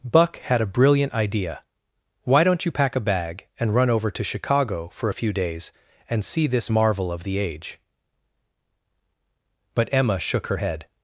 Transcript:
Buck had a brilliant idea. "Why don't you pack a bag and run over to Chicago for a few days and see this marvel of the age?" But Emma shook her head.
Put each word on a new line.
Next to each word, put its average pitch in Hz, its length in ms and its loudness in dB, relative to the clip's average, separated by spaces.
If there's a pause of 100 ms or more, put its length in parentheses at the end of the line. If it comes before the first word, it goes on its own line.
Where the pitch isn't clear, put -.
Buck 160 360 4
had 123 220 0
a 110 40 0
brilliant 139 480 2
idea. 101 500 -2 (600)
"Why 139 200 4
don't 175 220 0
you 160 60 -2
pack 139 240 0
a 131 40 0
bag 92 480 -4 (120)
and 110 160 0
run 127 140 4
over 110 220 0
to - 120 -6
Chicago 104 640 -2
for - 200 -4
a 101 40 0
few 104 220 -2
days 85 380 -4 (380)
and 113 140 0
see 160 240 0
this 120 240 0
marvel 107 420 2
of 87 120 -6
the 95 140 -4
age?" 82 420 -6 (2000)
But 117 160 2
Emma 123 280 2
shook - 280 -2
her 98 100 0
head. 87 320 -4 (160)